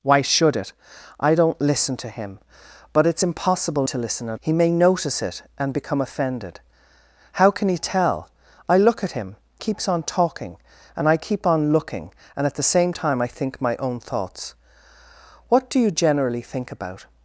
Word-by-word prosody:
"Why 140 0 +6
should 145 +2 +4
it? - - -6 0.5
I 150 +4 +4
don't 165 -3 +2
listen 145 -2 +2
to 120 - -9
him." 105 -3 -11 0.5
"But 155 +1 +4
it's 170 +2 +2
impossible 170 -5 0
to 130 - -3
listen 115 0 -4
at. 110 - -6
He 155 - -2
may 170 +1 +3
notice 175 -4 +3
it - - -6 0.2
and 135 0 -3
become 145 -1 -2
offended." 125 - -5 0.7
"How 195 +2 +6
can 205 -1 -2
he 180 -2 +1
tell? 180 +1 -1 0.4
I 180 - +5
look 215 +1 +4
at 185 - -3
him. 100 0 -8 0.2
Keeps 215 -3 -4
on 170 -4 0
talking 165 - -2 0.4
and 155 - 0
I 160 - +6
keep 190 +2 -3
on 155 -2 +3
looking 160 - -2 0.2
and 140 +1 0
at 140 - -3
the 145 - +2
same 175 -1 +3
time 150 -7 -1
I 120 - +1
think 135 +1 -7
my 120 -2 0
own 125 -2 -4
thoughts." 85 - -7 0.9
"What 255 +1 +3
do 265 - +2
you 220 -3 +3
generally 145 -8 +1
think 125 0 -8
about?" 95 -1 -11
150 Hz, 185 wpm, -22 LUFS, 130-175 Hz, 0.9 s, Why